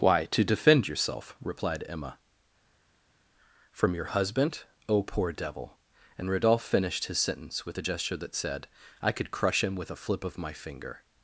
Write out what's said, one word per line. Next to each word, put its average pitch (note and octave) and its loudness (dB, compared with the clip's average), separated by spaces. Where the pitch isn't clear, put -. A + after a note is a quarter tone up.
"Why, F2 6
to A2 4
defend A2 6
yourself," - -6
replied E2 -4
Emma. D2 -8
"From F#2 2
your E2 -6
husband? A2+ 0
Oh, G#2 4
poor F#2 0
devil!" D2 -8
And F#2 -4
Rodolphe A2 4
finished F#2 0
his F2 -4
sentence - -4
with E2+ -6
a F2 -6
gesture E2+ -4
that D#2+ -8
said, C#2+ -4
"I G#2+ 2
could - -4
crush - 2
him G2 -2
with F2 -6
a D#2+ -10
flip F#2+ 0
of F2+ -6
my D#2 -6
finger." C2 -10